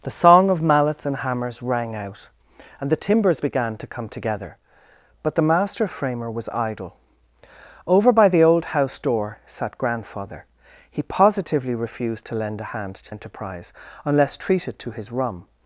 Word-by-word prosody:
The - - -6
song 180 +2 +8
of 180 -4 +1
mallets 150 -1 +3
and 140 -1 -2
hammers 125 -2 -4
rang 120 -2 -3
out, 100 -1 -10 0.5
and 140 - -5
the 155 - 0
timbers 200 - +3
began 125 -6 -2
to - - -9
come 120 -2 -9
together; 105 -2 -6 0.7
but 155 - -2
the 165 - +3
master 195 +6 +1
framer 120 -7 -5
was 115 0 -7
idle. 110 -3 -5 0.9
Over 200 +8 +5
by 215 -3 +7
the 175 -3 +4
old 165 +1 +5
house 140 -3 -1
door 105 -2 -3
sat - - -5
grandfather. 105 -4 -6 0.4
He - - -5
positively 160 - +2
refused 115 -1 -6
to 115 - -4
lend 110 0 -5
a 110 - -9
hand 100 -4 -8
to 105 - -11
enterprise 95 -4 -11 0.3
unless 145 -1 +3
treated 185 -2 -1
to 120 - -6
his 110 0 -10
rum. 120 -8 -5
125 Hz, 165 wpm, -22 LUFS, 110-165 Hz, 0.9 s, song